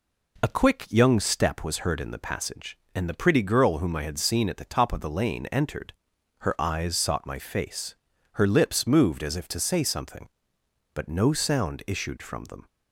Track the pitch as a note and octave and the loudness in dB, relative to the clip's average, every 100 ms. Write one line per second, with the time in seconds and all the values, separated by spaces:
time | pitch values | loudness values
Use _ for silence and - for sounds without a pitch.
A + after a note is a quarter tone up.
0 | _ _ _ - - - C4 C4 - A2 | _ _ _ -4 -2 4 4 4 0 4
1 | B2+ A2+ - - F2 - E2 - F2+ D#2 | 6 6 2 0 0 0 -6 -4 -2 -2
2 | A#1+ A1+ - - - - - - _ F#2+ | -4 -8 -8 -8 -8 -10 -14 -18 _ -6
3 | F2 D#2+ F3 D3 F#2+ A#2+ B2 D#2 F2 D#2+ | -4 0 2 4 4 4 4 2 -2 -2
4 | D#2 D2 - A#2 G#2 - - - A#2+ D#2+ | -4 -4 0 2 0 -2 -4 0 2 0
5 | D#2+ D#2 A#2 B1 - C3 D3 - - _ | -4 -2 -2 -4 -4 -2 -2 -6 -14 _
6 | _ _ _ _ G2 - E2 D#2+ E2+ E2+ | _ _ _ _ -4 0 -2 -2 -2 -2
7 | - D2+ - C2+ - G#2+ D2+ - - _ | -2 -2 -4 -10 -6 -6 -6 -8 -12 _
8 | _ _ _ - G2+ G#2 - - - D#3 | _ _ _ 2 4 4 2 0 4 6
9 | G#2+ C2+ D2+ E2+ - F2 - F3+ C#3+ - | 4 2 -6 -6 -8 -6 -2 0 -2 -4
10 | C2+ - - _ _ _ _ _ _ D2 | -8 -14 -18 _ _ _ _ _ _ -10
11 | - E2 B2 D3+ - C#3 F2 C#2 - G2 | -4 2 2 2 0 0 0 -6 -6 -6
12 | - C2 - A#1 G#1+ G1+ - _ _ | -6 -10 -12 -12 -12 -16 -18 _ _